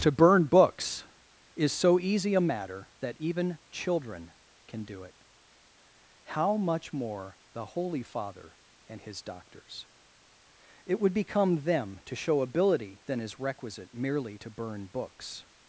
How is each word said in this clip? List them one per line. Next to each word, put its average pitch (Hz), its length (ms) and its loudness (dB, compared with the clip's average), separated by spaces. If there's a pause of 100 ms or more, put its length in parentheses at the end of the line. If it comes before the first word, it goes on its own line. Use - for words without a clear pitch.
To 156 100 6
burn 170 340 8
books - 580 4 (520)
is 151 160 2
so 180 280 4
easy 196 340 0
a 185 80 4
matter 98 480 -2 (120)
that 120 180 -6
even 170 400 -2 (100)
children 113 600 -6 (340)
can 110 180 -10
do 101 200 -12
it; 90 100 -18 (1080)
how 185 340 0
much 170 340 -2
more 104 460 -6 (160)
the 110 240 -8
Holy 175 240 -4
Father 98 540 -10 (340)
and 110 120 -12
his 104 200 -14
doctors. - 640 -16 (1000)
It 185 120 -2
would 196 140 2
become 190 520 2
them 113 400 0
to 131 100 -8
show 147 260 0
ability 127 640 0
than 127 140 -4
is 110 200 -8
requisite 123 540 -8
merely 123 460 -4
to - 120 -14
burn 107 360 -8
books... - 580 -10 (240)